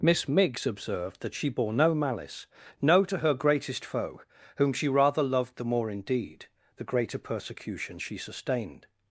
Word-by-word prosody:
Miss 170 +1 +5
Miggs 140 -3 +3
observed 100 -6 -4
that - - -6
she - - -1
bore 120 -5 -1
no 155 +8 +5
malice, 145 -6 -3 0.3
no 175 +7 +7
to 190 0 -3
her 155 -3 +3
greatest 150 +2 +1
foe, - - -5 0.4
whom 140 -1 +3
she 145 - 0
rather 140 +2 +5
loved 130 -2 0
the 120 - -6
more 120 -2 0
indeed, 105 +4 -4 0.3
the - - -7
greater 120 -4 -1
persecution - - -7
she - - -6
sustained. 120 -6 -5
135 Hz, 165 wpm, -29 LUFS, 120-150 Hz, 0.4 s, no